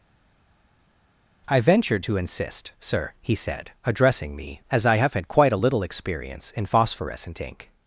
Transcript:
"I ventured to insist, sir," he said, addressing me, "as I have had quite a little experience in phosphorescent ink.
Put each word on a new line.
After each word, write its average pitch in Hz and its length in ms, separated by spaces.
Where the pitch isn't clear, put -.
"I 135 120
ventured 123 440
to 107 120
insist, - 640
sir," - 400
he - 160
said, - 360
addressing 120 500
me, 71 280
"as 117 140
I 113 100
have 127 180
had 90 140
quite 143 240
a 107 60
little 113 260
experience 73 680
in 104 160
phosphorescent 82 760
ink. 67 300